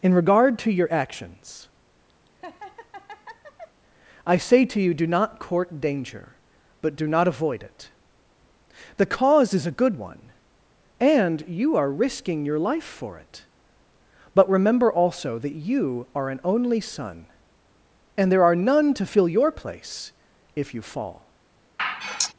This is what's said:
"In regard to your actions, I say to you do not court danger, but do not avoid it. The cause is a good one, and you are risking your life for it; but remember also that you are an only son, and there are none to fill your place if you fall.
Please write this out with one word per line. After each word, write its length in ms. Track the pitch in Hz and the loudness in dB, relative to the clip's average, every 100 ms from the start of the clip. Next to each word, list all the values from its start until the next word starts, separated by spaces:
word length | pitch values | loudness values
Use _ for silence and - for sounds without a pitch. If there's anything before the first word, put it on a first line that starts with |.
"In 140 | 185 | 4
regard 420 | 180 170 202 262 220 | 4 6 6 4 2
to 120 | 226 | -2
your 200 | 185 170 | 0 0
actions, 760 | 165 131 - 87 87 - - - _ _ _ _ _ _ _ 349 - 392 427 453 392 403 427 - 453 587 _ 659 _ _ _ _ - - | 0 -4 -10 -16 -18 -20 -20 -20 _ _ _ _ _ _ _ -20 -18 -20 -20 -20 -20 -20 -20 -20 -20 -20 _ -20 _ _ _ _ -12 -2
I 120 | 180 | -2
say 260 | - 247 254 | 4 4 4
to 160 | 208 | 0
you 120 | 185 | 0
do 140 | 156 165 | 0 0
not 320 | 175 196 - | 0 -2 -6
court 400 | - 175 180 151 | -6 -4 -4 -6
danger, 560 | 147 143 123 107 92 _ _ _ _ _ | -6 -6 -10 -16 -20 _ _ _ _ _
but 140 | 156 143 | -6 -4
do 120 | 156 | -2
not 200 | 160 180 | 2 0
avoid 360 | 127 156 113 | 0 -4 -4
it. 260 | 101 _ - _ _ _ _ _ _ _ _ - - - | -10 _ -20 _ _ _ _ _ _ _ _ -20 -20 -4
The 100 | 190 | -2
cause 460 | - 262 302 247 | 2 4 4 4
is 120 | 190 156 | 0 -2
a 140 | - | 0
good 180 | 254 160 | 0 0
one, 340 | 92 76 - _ _ _ _ _ _ _ | -10 -16 -20 _ _ _ _ _ _ _
and 440 | 262 302 180 160 156 | 4 4 2 -2 -6
you 280 | 175 285 233 | -4 0 2
are 140 | 143 | 0
risking 560 | 143 262 - - 160 143 | 0 -2 -2 -6 -4 -2
your 140 | 151 | -2
life 240 | 185 320 | -2 -4
for 340 | - - 113 82 | -8 -14 -14 -14
it; 280 | - - _ _ _ _ _ _ _ _ _ 196 | -20 -20 _ _ _ _ _ _ _ _ _ 2
but 120 | 185 | 4
remember 440 | 190 202 247 240 | 4 4 4 2
also 480 | 170 175 - 139 117 | 2 0 0 -6 -6
that 160 | 143 151 | -6 -8
you 500 | 160 269 151 120 120 | -4 -2 -2 -4 -6
are 160 | 143 135 | -6 -6
an 100 | 135 | -4
only 360 | 175 226 247 233 | -2 0 0 -2
son, 460 | - - 113 82 98 _ _ _ _ _ _ _ _ - | -4 -10 -12 -12 -20 _ _ _ _ _ _ _ _ 0
and 160 | 190 | 4
there 120 | 190 | 6
are 120 | 175 175 | 6 4
none 380 | 208 294 294 | 2 4 2
to 120 | 269 190 | 0 0
fill 220 | 208 175 | 2 2
your 220 | 175 302 | 2 0
place 600 | - 107 90 - - - _ _ _ _ - | -2 -14 -14 -14 -16 -16 _ _ _ _ -8
if 200 | 139 117 | -8 -10
you 80 | |
fall. 480 | - 139 101 87 _ _ _ _ _ - - - - - - | -10 -10 -10 -12 _ _ _ _ _ -8 -8 -8 -12 -6 -6